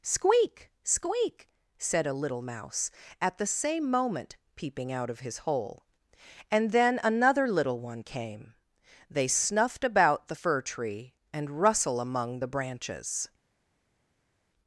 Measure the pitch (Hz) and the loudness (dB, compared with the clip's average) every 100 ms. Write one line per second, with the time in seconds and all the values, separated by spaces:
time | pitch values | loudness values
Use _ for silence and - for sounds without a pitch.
0 | - - 370 480 440 - - _ - - | -2 2 4 6 4 -2 -20 _ -2 -2
1 | 359 480 440 - - _ _ _ - 170 | 0 0 -2 -2 -20 _ _ _ -2 0
2 | 147 135 147 123 123 117 - - - - | 0 -2 -4 -4 -8 -10 -8 -6 -6 -8
3 | - - 185 - 208 - 294 330 285 254 | -20 -4 -4 -2 -4 -2 -2 -2 0 0
4 | 254 151 - - _ - 147 131 127 127 | 0 -4 -8 -18 _ -10 -10 -8 -6 -4
5 | 123 113 127 - - 139 104 - _ _ | -4 -6 -8 -8 -2 -2 -4 -12 _ _
6 | _ _ - - - 214 226 233 240 247 | _ _ -20 -20 0 0 4 4 4 2
7 | 220 226 254 277 262 180 135 123 120 117 | 2 4 4 4 2 2 2 -2 -6 -10
8 | - 131 113 104 110 _ _ _ _ - | -10 -8 -8 -10 -18 _ _ _ _ -20
9 | - 147 131 - - 208 240 - 262 202 | -6 -2 0 0 2 2 2 0 2 6
10 | 165 147 - 160 180 139 - - 113 104 | 6 4 -2 -4 0 0 -2 -6 -6 -6
11 | 123 _ _ 151 147 147 208 220 151 123 | -12 _ _ -8 -6 2 4 4 0 -2
12 | 120 127 120 123 127 139 131 123 - 80 | -2 -2 -2 -4 -4 -4 -6 -8 -10 -10
13 | - - - _ _ _ _ _ _ _ | -6 -6 -8 _ _ _ _ _ _ _
14 | _ _ _ _ _ _ | _ _ _ _ _ _